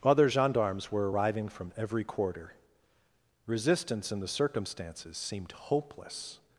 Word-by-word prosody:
Other 140 +1 +9
gendarmes 120 -8 +3
were 100 -2 +1
arriving 105 +2 +1
from 90 -3 -11
every 110 0 -2
quarter: 85 -5 -4 0.9
resistance 115 - +1
in 105 - -3
the 95 - -6
circumstances 95 - -2
seemed 95 -2 -6
hopeless. 145 0 -4
105 Hz, 120 wpm, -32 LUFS, 95-130 Hz, 0.9 s, Other